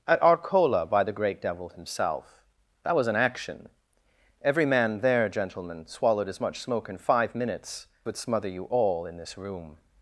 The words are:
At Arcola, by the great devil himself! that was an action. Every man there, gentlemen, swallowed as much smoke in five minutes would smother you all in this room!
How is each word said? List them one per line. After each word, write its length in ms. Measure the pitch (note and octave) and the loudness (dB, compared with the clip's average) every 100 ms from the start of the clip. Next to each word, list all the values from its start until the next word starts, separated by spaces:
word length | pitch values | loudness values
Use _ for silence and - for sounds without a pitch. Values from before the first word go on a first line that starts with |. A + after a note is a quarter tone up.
| - | 2
At 140 | E3 | 6
Arcola, 640 | E3 E3 - F#3+ D#3+ G2 | 6 6 4 4 4 4
by 180 | D#2+ G#2 | 2 2
the 80 | G2 | 2
great 300 | G2+ G#2 F#2 | 0 -2 -2
devil 280 | G2 F2 F2 | -6 -6 -10
himself! 720 | - E2 - F2+ C#2+ - _ _ _ _ _ | -14 -12 -4 -2 -4 -10 _ _ _ _ _
that 120 | - | -2
was 120 | E3+ A#2 | 0 2
an 80 | |
action. 540 | G#2+ B2 - - D#2 - _ _ _ _ _ _ _ | 2 0 -2 -12 -12 -18 _ _ _ _ _ _ _
Every 240 | C#3+ C#3+ | 0 2
man 360 | D3 B2+ A2+ G#2+ | 2 4 2 2
there, 280 | B2+ B2 G#2+ | 2 2 2
gentlemen, 560 | G#2+ F#2 G2 F2 E2 | -2 -4 -6 -10 -12
swallowed 420 | D#2+ - A#2+ G#2 G2 | -14 0 2 2 -2
as 140 | F#2 | -4
much 180 | A2 - | -6 -6
smoke 300 | - A#2 G#2+ | -4 -4 -4
in 80 | F#2+ | -6
five 380 | - B2 A2 | 2 2 2
minutes 520 | A#2 A#2+ F2+ - - - _ | -2 -4 -6 -10 -16 -16 _
would 120 | A2+ - | -10 -8
smother 320 | - A2 G2 | -4 -2 -2
you 160 | F#2 | -8
all 400 | F#2 B2 G#2 E2+ | -2 0 0 -2
in 120 | F2 E2+ | -6 -12
this 200 | E2 - | -14 -12
room! 400 | G2 F#2 D#2+ D#2 _ _ | -10 -10 -12 -20 _ _